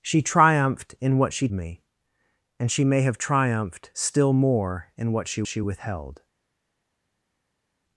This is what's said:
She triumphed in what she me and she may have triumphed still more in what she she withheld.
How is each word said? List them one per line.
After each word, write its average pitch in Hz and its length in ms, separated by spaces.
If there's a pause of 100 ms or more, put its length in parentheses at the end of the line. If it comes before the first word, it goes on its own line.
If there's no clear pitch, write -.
She 160 200
triumphed 151 760
in 131 200
what 135 120
she - 200
me 87 300 (760)
and 120 120
she 143 140
may 135 160
have 131 160
triumphed 117 760
still 139 400
more 110 540 (100)
in 113 140
what 110 160
she - 180
she - 140
withheld. 92 640 (1800)